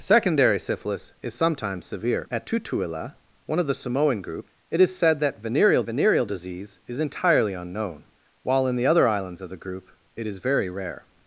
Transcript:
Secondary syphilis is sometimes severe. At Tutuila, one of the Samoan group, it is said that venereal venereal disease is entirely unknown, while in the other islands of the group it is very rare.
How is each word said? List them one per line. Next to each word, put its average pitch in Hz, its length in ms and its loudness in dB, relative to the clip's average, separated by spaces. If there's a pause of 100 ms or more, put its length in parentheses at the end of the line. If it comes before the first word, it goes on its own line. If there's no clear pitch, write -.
Secondary 151 560 4
syphilis 101 640 -4
is 120 140 -6
sometimes 110 500 -2
severe. 101 460 -2
At 120 160 -4
Tutuila, 101 640 -4 (320)
one 156 140 -2
of 160 80 -2
the 135 80 0
Samoan 127 480 -2
group, 85 260 -8 (220)
it 165 100 2
is 185 160 4
said 160 220 4
that 135 240 -2
venereal 139 440 2
venereal 139 400 2
disease 92 640 -6
is 123 100 -6
entirely 143 540 2
unknown, 90 500 -6 (400)
while 131 240 2
in 127 80 0
the 123 100 0
other 147 220 6
islands 95 340 0
of 87 100 -8
the 92 60 -8
group 92 340 -8 (260)
it 110 100 -4
is 98 120 -6
very 123 300 0
rare. 90 360 -6 (220)